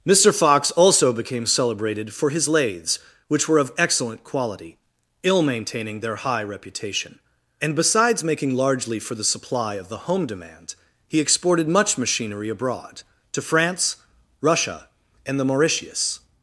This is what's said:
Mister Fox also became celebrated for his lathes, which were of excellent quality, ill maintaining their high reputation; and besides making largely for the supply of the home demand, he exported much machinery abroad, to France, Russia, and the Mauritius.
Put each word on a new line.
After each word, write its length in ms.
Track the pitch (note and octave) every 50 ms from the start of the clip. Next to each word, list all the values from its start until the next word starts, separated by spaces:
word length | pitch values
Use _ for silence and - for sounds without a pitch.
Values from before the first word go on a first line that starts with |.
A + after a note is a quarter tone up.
| _
Mister 280 | D#3+ G3 F#3+ - G#3
Fox 400 | E3+ - E3+ D3+ C#3+ C#3+ - -
also 420 | - E3+ F3 G3 E3+ - D3+ B2+ A#2
became 320 | A2+ A2 - B2+ A#2+ A2+
celebrated 640 | G#2+ - C#3+ C3 A#2+ A2 G2+ A2 G#2+ G#2+ G#2 A2 G#2+
for 200 | - - D#3+ C#3+
his 160 | C#3+ E3+ C#3+
lathes, 500 | C#3+ D#3 D#3 C3+ A2 F#2 E2+ D#2+ - - - - - _ _ _
which 200 | _ D3 C#3+ -
were 120 | - D#3+ D3+
of 120 | C#3 B2+ -
excellent 460 | - E3+ E3+ - - C3+ A2+ A2+ - _
quality, 560 | - - C#3 B2+ A2+ F#2+ - E2+ E2 - _ _ _ _ _ _ _ _ _
ill 220 | - F#3 F#3+ F#3 D#3+
maintaining 560 | C#3+ B2 A2+ G#2+ - - A#2 A2 A2 G#2+ G#2+
their 160 | A2 A2+ G#2+
high 260 | G2 - C3+ B2 A2
reputation; 800 | G#2+ G2+ G2+ F#2+ - G2 F#2 - - G2+ F#2+ - - - - _ _ _ _ _ _ _ _ _
and 140 | D3+ D#3 D3+
besides 480 | D3+ E3+ - - A3 A3+ A#3+ A3+ - D3+
making 320 | E3 D3+ C#3+ D3+ C#3 B2+
largely 440 | B2 C3 C3+ C3+ B2+ A2+ A2+ A2+ G#2+
for 140 | - - B2
the 100 | G#2+ G#2
supply 520 | - - - - - C3 B2 A2+ G#2+ G2+
of 140 | G2+ F2+ F2
the 200 | A2 G2+ - -
home 160 | F3+ G3 E3+
demand, 480 | A#2+ G#2+ F#2 E2 D#2+ D#2+ D#2+ E2 - - _ _ _ _ _ _
he 120 | _ - D#3
exported 500 | D3 - - - - F3+ F3+ E3 D#3+
much 320 | D3+ E3+ G3 G#3 - - C3
machinery 500 | A#2+ - - - A2+ G#2+ G2+ G#2 G#2+ A2
abroad, 540 | A2 G2+ B2 C3 A#2 G2+ - - - - - _ _ _ _ _
to 100 | - C#3
France, 540 | C3+ - D#3 D#3+ E3 F3 F#3 - - - - _ _ _ _ _ _ _ _ _
Russia, 460 | - D3+ E3 - - - E2+ D#2 - _ _ _ _ _ _ _ _
and 140 | - C3+ C#3
the 40 | C3
Mauritius. 760 | C3+ C3+ C3+ D#3 D#3+ - - - - - - - - - - _ _ _ _